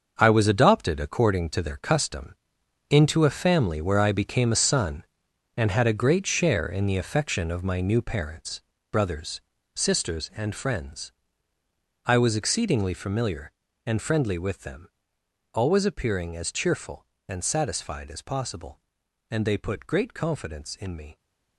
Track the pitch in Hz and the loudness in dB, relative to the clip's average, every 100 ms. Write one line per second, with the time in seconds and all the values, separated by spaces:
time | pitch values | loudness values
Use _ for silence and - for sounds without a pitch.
0 | _ - 113 110 104 101 160 220 - 73 | _ 4 6 6 4 6 6 6 0 -4
1 | 73 - 113 95 82 - 78 73 - 156 | -4 2 2 2 -2 -4 -4 -8 0 0
2 | - 71 - - _ _ _ _ _ 147 | 0 -8 -12 -20 _ _ _ _ _ 6
3 | 151 160 147 - 180 175 98 78 85 101 | 6 4 2 2 2 2 2 0 2 4
4 | 104 101 101 - 120 110 - 143 87 76 | 4 2 0 0 2 2 2 2 0 -6
5 | - _ _ _ _ - 110 101 113 107 | -14 _ _ _ _ -2 0 2 2 2
6 | 123 180 196 - 170 95 78 92 101 95 | 2 2 0 0 2 2 0 -2 0 0
7 | - 147 151 - 82 87 95 90 92 117 | 0 -2 0 -2 -2 -2 -2 0 2 2
8 | - 110 76 80 - - _ _ _ 107 | 0 -4 -4 -10 -14 -14 _ _ _ -2
9 | 95 78 - - _ _ _ - - 190 | 0 -4 -10 -14 _ _ _ -4 0 0
10 | - 82 - - 107 - 135 104 69 - | -2 -6 -8 -6 -6 -4 -4 -4 -6 -14
11 | - _ _ _ _ _ _ _ _ _ | -16 _ _ _ _ _ _ _ _ _
12 | - 120 120 107 - - 233 131 95 87 | 2 4 4 0 -2 -2 2 2 0 -2
13 | 101 104 117 76 76 _ _ _ - 107 | -4 -2 -2 -4 -10 _ _ _ -4 -4
14 | - 160 110 87 95 - - - 87 _ | 0 0 0 -2 -4 -6 -12 -14 -20 _
15 | _ _ _ _ _ 110 127 196 196 - | _ _ _ _ _ 0 2 2 0 -2
16 | 120 95 85 82 85 - 180 160 - - | -2 -2 -4 -6 -8 -4 -2 -2 -6 -16
17 | _ _ - 92 - 151 139 87 - 73 | _ _ -10 -6 -4 -2 -2 -4 -8 -12
18 | 73 76 - 135 123 85 73 - _ _ | -12 -14 -6 -6 -6 -10 -14 -18 _ _
19 | _ _ _ 113 107 104 - - - 165 | _ _ _ -2 0 -2 -2 -6 -2 -2
20 | 247 - 160 151 - 85 - - 95 82 | -2 -4 -4 -4 -6 -10 -12 -10 -10 -10
21 | 78 - _ _ _ | -12 -20 _ _ _